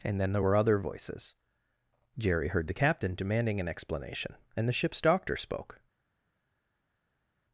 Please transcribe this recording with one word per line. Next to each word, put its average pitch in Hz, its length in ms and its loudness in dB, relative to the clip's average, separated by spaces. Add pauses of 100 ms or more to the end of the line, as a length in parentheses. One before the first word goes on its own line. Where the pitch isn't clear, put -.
And 98 160 -2
then 95 120 2
there 101 120 2
were 95 160 4
other 107 220 6
voices. - 560 -8 (800)
Jerry 85 320 2
heard 82 180 0
the 85 80 -4
captain 139 420 0
demanding 104 460 0
an 87 80 -4
explanation, - 680 -8 (200)
and 110 120 0
the 123 60 0
ship's - 280 -2
doctor - 360 2
spoke. - 440 -8 (1700)